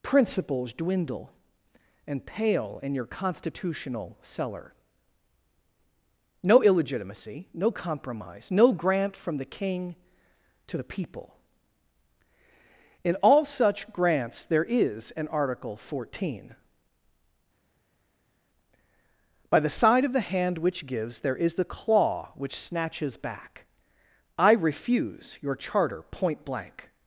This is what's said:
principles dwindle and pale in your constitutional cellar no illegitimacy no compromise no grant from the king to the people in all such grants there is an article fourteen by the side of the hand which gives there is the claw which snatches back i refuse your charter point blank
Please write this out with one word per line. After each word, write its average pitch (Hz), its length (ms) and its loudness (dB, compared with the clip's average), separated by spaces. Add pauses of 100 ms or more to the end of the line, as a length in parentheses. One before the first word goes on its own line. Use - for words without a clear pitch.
principles 156 680 2
dwindle 165 580 -4 (760)
and 143 180 -6
pale 180 560 -2
in 139 140 -4
your 127 100 -2
constitutional 147 1160 -6
cellar - 520 -8 (1700)
no 226 200 8
illegitimacy 131 920 0
no 190 180 0
compromise 120 800 -8
no 220 220 6
grant 190 440 -2
from 156 220 -6
the 135 80 -6
king 180 500 -6 (720)
to 175 140 -6
the 165 80 -4
people - 500 -10 (1700)
in 175 120 2
all 277 280 8
such - 480 0
grants 156 540 0
there 160 180 4
is 147 480 0
an 156 160 -6
article 131 480 -2
fourteen 123 760 -8 (3000)
by 165 100 6
the 147 100 0
side 247 340 4
of 254 100 -2
the 247 80 2
hand 180 360 -2
which 165 280 -2
gives 120 340 -4
there 131 160 0
is 165 180 0
the 180 100 0
claw 139 680 0
which 135 220 -8
snatches 160 600 -4
back - 500 -12 (720)
i 196 160 8
refuse 160 880 0
your 139 140 -2
charter - 540 -2
point 165 340 -2
blank - 460 -10 (180)